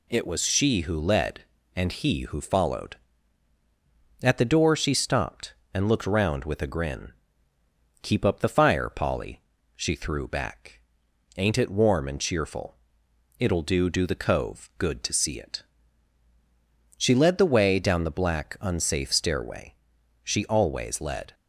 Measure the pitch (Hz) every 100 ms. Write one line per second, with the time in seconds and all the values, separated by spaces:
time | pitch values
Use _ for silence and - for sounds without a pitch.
0 | _ 117 90 80 - - 143 104 78 80
1 | 80 104 53 - _ _ _ - 90 -
2 | 151 78 - 76 - 95 80 57 50 -
3 | _ _ _ _ _ _ _ _ _ _
4 | _ _ 127 - 120 160 160 151 - 131
5 | - 131 85 - - _ _ 92 101 110
6 | 98 107 95 69 78 73 71 85 80 64
7 | - _ _ _ _ _ _ _ _ _
8 | - 104 101 - - - 151 78 58 -
9 | 71 64 50 - _ _ _ - - 85
10 | - 73 64 73 57 - - - _ _
11 | _ _ _ - 98 117 123 98 110 87
12 | 69 73 - 85 76 - - _ _ _
13 | _ _ _ _ 120 90 76 90 90 92
14 | 90 92 - 85 55 - - _ 85 62
15 | - - - 60 - - _ _ _ _
16 | _ _ _ _ _ _ _ _ _ _
17 | - 127 165 185 190 120 98 95 95 87
18 | 82 85 90 78 - - 101 85 - 76
19 | 65 - - 69 58 - - _ _ _
20 | _ _ - 107 - 110 90 65 57 -
21 | 76 58 50 _